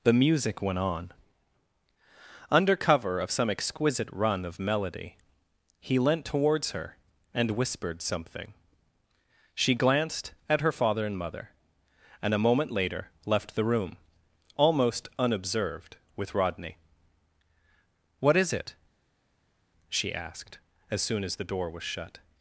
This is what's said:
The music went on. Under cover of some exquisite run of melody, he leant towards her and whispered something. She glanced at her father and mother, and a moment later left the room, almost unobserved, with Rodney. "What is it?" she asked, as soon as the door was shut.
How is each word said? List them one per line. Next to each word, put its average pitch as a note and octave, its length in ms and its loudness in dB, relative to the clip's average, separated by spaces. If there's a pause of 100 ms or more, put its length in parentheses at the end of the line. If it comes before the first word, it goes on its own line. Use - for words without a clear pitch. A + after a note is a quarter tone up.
The A#2 100 6
music C3 500 2
went F#2+ 160 0
on. F2+ 320 -2 (1400)
Under F#3+ 260 6
cover A2+ 440 2
of F2 100 -2
some A2+ 220 0
exquisite C3 600 -2
run G2 340 0
of E2+ 140 -10
melody, F#2+ 560 -4 (640)
he C3 200 0
leant C#3+ 260 2
towards D3 460 0
her - 260 -10 (380)
and A#2 160 2
whispered G2+ 500 -4
something. E2+ 540 -8 (960)
She - 220 2
glanced C#3 580 0 (160)
at D3+ 120 2
her D#3 100 2
father A2 340 0
and G2+ 140 -4
mother, E2+ 320 -8 (680)
and G#2 140 0
a G#2 60 2
moment A#2+ 320 4
later F#2 400 -4 (160)
left G#2 280 0
the A2 100 2
room, A2 320 0 (600)
almost C#3+ 500 2 (120)
unobserved, G2 800 -2 (180)
with G2+ 180 -8
Rodney. E2+ 440 -2 (1400)
"What C#3+ 160 4
is F#3 180 2
it?" - 200 -8 (1160)
she - 260 -4
asked, - 440 -12 (300)
as G2+ 120 -2
soon G#2 240 -2
as F2+ 100 -6
the F#2 160 -8
door F#2 180 -2
was E2 140 -12
shut. - 360 -10 (220)